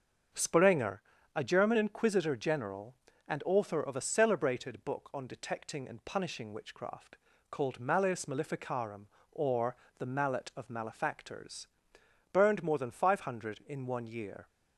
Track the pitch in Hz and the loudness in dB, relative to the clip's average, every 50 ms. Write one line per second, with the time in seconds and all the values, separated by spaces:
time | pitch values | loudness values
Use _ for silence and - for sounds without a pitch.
0 | _ _ _ _ _ _ _ - - - - 165 185 196 185 147 117 101 98 101 | _ _ _ _ _ _ _ -6 -4 4 6 8 8 8 6 6 2 0 -2 -4
1 | _ _ _ _ _ _ _ 160 135 107 175 185 202 214 233 220 214 208 - - | _ _ _ _ _ _ _ -6 0 2 4 4 6 6 4 2 2 0 0 0
2 | - 226 190 196 156 160 139 107 - 160 156 147 113 98 98 98 104 120 - _ | 0 4 4 4 2 2 -2 0 0 0 0 0 -2 -6 -6 -8 -10 -14 -18 _
3 | _ - _ _ _ - 160 143 - 156 185 202 202 - 185 151 127 - 120 127 | _ -20 _ _ _ -6 -6 -4 -2 2 2 2 2 2 -2 -2 -2 -2 -4 -4
4 | - - - - 220 226 196 139 - 131 127 123 - 139 120 - _ 147 127 - | -4 0 4 4 6 6 6 2 2 0 0 -2 -6 -10 -12 -8 _ -6 -6 -6
5 | _ - - 139 131 117 - _ - - 175 - - - - 147 127 113 113 110 | _ -10 -10 -10 -8 -10 -12 _ -6 -6 -6 -6 -6 -10 -10 -10 -10 -10 -14 -14
6 | _ - - 196 190 147 - - 120 107 104 107 - - - - - - - - | _ -6 -4 -4 -4 -4 -6 -10 -10 -10 -10 -12 -12 -14 -14 -12 -10 -10 -10 -14
7 | - _ - _ _ _ _ _ _ _ - - 143 131 123 - 123 131 160 190 | -18 _ -20 _ _ _ _ _ _ _ -4 -2 -2 -2 -2 -6 0 2 4 4
8 | 196 190 180 - - - 135 135 156 - 180 - - - 147 127 117 107 104 101 | 4 2 0 -2 -4 -4 -4 -4 -2 -2 -4 -6 -4 -4 -2 -2 -2 -4 -8 -12
9 | 104 _ _ _ _ _ _ - 151 135 127 120 117 123 - _ _ _ _ _ | -16 _ _ _ _ _ _ 0 2 2 4 2 2 0 -2 _ _ _ _ _
10 | 127 127 127 139 143 139 127 117 - - _ 135 120 - 120 113 110 110 - - | -6 -4 -2 0 0 0 0 -2 -4 -8 _ -14 -12 -8 -8 -6 -6 -8 -4 -4
11 | 156 151 - - - - 110 104 - - - - - _ _ _ _ _ _ - | -4 -4 -4 -6 -14 -14 -12 -12 -12 -14 -14 -16 -16 _ _ _ _ _ _ -20
12 | _ _ _ _ _ _ - 180 202 214 214 196 - 160 151 139 131 120 117 - | _ _ _ _ _ _ 4 6 6 6 4 2 0 -2 0 0 -2 -6 -2 2
13 | 180 185 202 190 - 147 123 110 107 110 104 - - - 147 139 127 127 127 120 | 4 4 4 2 -2 -8 -8 -6 -6 -8 -8 -8 -10 -10 -8 -8 -4 -4 -4 -4
14 | 117 110 113 117 107 95 - - - _ _ _ _ _ _ | -4 -6 -8 -8 -8 -8 -10 -14 -18 _ _ _ _ _ _